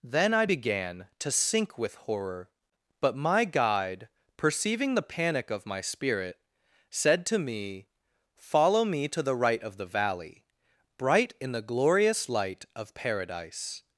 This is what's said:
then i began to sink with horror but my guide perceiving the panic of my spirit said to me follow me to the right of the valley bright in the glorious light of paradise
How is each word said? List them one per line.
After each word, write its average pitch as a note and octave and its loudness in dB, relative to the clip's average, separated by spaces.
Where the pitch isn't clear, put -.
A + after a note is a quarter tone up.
then D#3 2
i A3 2
began G2+ -2
to C#3+ -4
sink - 0
with A2+ -4
horror F#2+ -6
but B2+ 2
my E3+ 2
guide G#2+ 0
perceiving A3+ 0
the G3+ 2
panic E3 -2
of G#2 -6
my G2 -6
spirit G2 -4
said E3 2
to A3 0
me G2+ -6
follow F#3+ 4
me D3 0
to E3 -4
the C3+ 0
right A#2 2
of G#2 -10
the G2 -8
valley F2+ -2
bright E3+ 2
in C3 -6
the A#2 -4
glorious E3 2
light G2 -2
of G#2+ -10
paradise F2+ -6